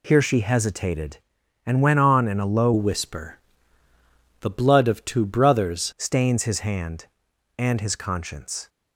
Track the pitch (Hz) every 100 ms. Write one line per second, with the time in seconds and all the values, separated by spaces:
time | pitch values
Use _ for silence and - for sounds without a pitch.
0 | - 151 139 127 98 123 107 - 95 78
1 | 76 - _ _ _ _ - 127 143 147
2 | 139 135 113 98 101 107 120 107 101 90
3 | - 82 80 - _ _ _ _ _ _
4 | _ _ _ _ 107 92 123 139 120 107
5 | - 120 104 104 135 120 90 85 - -
6 | - 135 127 117 117 98 107 98 82 82
7 | - _ _ _ _ - 123 120 107 -
8 | - 90 82 73 - - - _ _